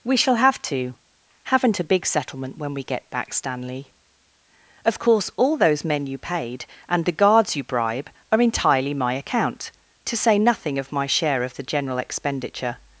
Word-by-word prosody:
"We 260 +2 +1
shall 255 -1 +5
have 260 +3 +4
to 130 -3 -3 0.5
haven't 255 -6 +2
a - - 0
big 185 +2 +1
settlement, 135 -2 -3
when 145 -2 -6
we 135 -1 -6
get - - -6
back, - - -5
Stanley. 125 +1 -5 0.9
Of 225 - +1
course, 225 -4 +3
all 285 +5 +3
those 150 - +3
men 145 -3 -1
you 135 0 -6
paid, 125 -7 -6 0.2
and 175 -1 +1
the 175 - +2
guards 205 +5 +5
you 140 - -3
bribe, 120 +1 -2 0.2
are 220 +2 +5
entirely 145 - +3
my 125 -3 -1
account; 140 - -2 0.3
to 235 - -1
say 215 -2 +4
nothing 205 -11 +1
of 135 0 -7
my 140 -1 -1
share 140 -3 +2
of 125 0 -6
the 140 - -8
general 135 -2 -2
expenditure." 125 -1 -4
145 Hz, 180 wpm, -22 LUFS, 130-215 Hz, 0.9 s, shall